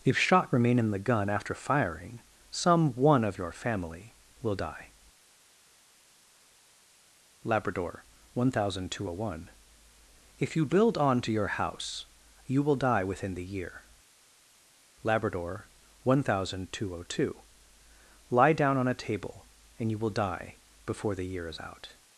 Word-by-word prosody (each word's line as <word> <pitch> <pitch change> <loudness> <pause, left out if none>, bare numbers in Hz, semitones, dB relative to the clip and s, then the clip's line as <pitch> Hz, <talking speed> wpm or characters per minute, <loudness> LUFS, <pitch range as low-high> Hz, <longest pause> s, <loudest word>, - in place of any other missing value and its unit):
If 130 - +3
shot 185 -1 +6
remain 120 -2 +5
in 110 -2 +2
the 100 -1 -4
gun 105 -5 +2
after 105 0 -2
firing, 120 - -2 0.3
some 165 -5 +4
one 135 0 +6
of 100 -3 -2
your 90 -3 -6
family 90 +1 -6 0.3
will - - -1
die. - - -8 2.5
Labrador. - - -2 0.3
One 125 +1 +2
thousand 100 -6 -2
two 100 - -5
hundred 85 -4 -6
one. - - -7 0.9
If - - -2
you 160 -1 +3
build 210 - +4
on 135 -4 +4
to 110 - -1
your 105 -4 0
house, - - -4 0.4
you 135 +2 +2
will 145 -1 +3
die 125 -6 +2
within 95 0 -5
the 90 0 -8
year. 95 -2 -9 1.2
Labrador. 105 -4 -2 0.3
One 130 +3 +4
thousand 95 -4 -2
two 105 -5 -5
hundred 85 0 -12
two. - - -2 0.9
Lie 125 +6 +8
down 140 -4 +3
on 125 -1 +2
a 125 - +1
table 110 -4 -7 0.3
and 110 - -1
you 110 - -4
will 110 0 -1
die - - -4 0.3
before 105 -3 -4
the 90 -1 -5
year 90 -3 -7
is 80 - -10
out. - - -14
110 Hz, 145 wpm, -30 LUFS, 95-130 Hz, 2.5 s, Lie